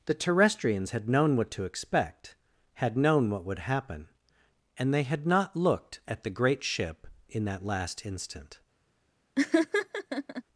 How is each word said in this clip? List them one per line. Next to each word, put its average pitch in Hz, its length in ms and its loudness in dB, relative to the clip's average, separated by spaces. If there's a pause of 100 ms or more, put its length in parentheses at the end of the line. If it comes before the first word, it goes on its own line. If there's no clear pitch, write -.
The 160 80 0
Terrestrians 165 760 2
had 107 160 -4
known 139 280 4
what 113 160 0
to 98 140 -6
expect; - 720 -4 (400)
had 117 220 -2
known 143 320 4
what 98 160 -4
would 95 140 -6
happen; 92 500 -6 (680)
and 131 160 0
they 143 120 2
had 147 240 -4
not 190 280 2
looked 170 520 0
at - 160 -6
the 107 80 -4
great 127 320 0
ship - 420 -6 (240)
in 107 160 -4
that 98 200 -6
last 92 380 -4
instant. 90 580 -12 (1900)